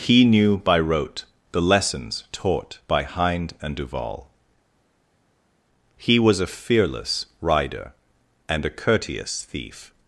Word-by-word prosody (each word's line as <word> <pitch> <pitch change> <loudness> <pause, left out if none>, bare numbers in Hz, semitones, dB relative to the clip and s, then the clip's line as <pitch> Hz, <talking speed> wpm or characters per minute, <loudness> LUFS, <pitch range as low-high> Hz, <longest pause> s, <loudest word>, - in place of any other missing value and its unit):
He 125 0 +9
knew 105 -3 +5
by 95 -3 +3
rote 80 -1 -2 0.3
the 85 - -1
lessons 100 +3 +1
taught - - -4
by - - +1
Hind 85 -1 -2
and 75 -1 -7
Duval; 70 -4 -8 1.7
he 120 0 +4
was 110 -4 +5
a 90 - -4
fearless - - 0 0.2
rider 75 -4 -1 0.5
and 80 -2 -2
a 75 - -1
courteous - - -2
thief. - - -12
90 Hz, 120 wpm, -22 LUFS, 80-105 Hz, 1.7 s, He